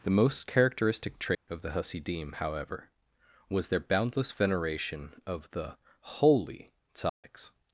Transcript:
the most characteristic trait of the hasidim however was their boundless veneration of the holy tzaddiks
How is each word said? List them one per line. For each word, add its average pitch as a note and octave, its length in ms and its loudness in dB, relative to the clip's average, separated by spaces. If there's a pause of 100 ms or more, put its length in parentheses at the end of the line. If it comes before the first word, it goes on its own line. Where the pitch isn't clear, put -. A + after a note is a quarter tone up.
the G2+ 80 2
most A2 360 4
characteristic - 720 2
trait - 320 -4
of E2+ 100 -8
the D#2+ 120 -8
hasidim D#2+ 680 -4
however - 500 -6 (600)
was F#2+ 180 0
their F2+ 120 2
boundless A#2+ 520 0
veneration D#2+ 960 -2
of F2 240 -6
the D#2+ 260 -8 (240)
holy - 720 2 (220)
tzaddiks - 560 -6 (240)